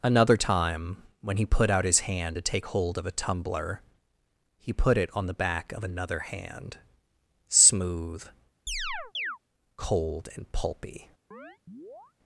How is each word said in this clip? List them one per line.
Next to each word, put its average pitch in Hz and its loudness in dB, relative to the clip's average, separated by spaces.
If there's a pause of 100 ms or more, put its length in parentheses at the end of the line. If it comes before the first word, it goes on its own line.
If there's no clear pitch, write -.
Another 120 6
time, 85 -2 (180)
when 98 -2
he 107 2
put 107 4
out 95 2
his 90 2
hand 85 -4
to 85 -6
take - -4
hold 87 -2
of 85 -8
a - -4
tumbler, 90 -4 (760)
he - -8
put 127 4
it 92 0
on 98 -2
the 90 -6
back 87 -4
of 110 -8
another 90 -6
hand - -12 (720)
smooth, 85 6 (1500)
cold 80 -4
and - -14
pulpy! - -6 (1160)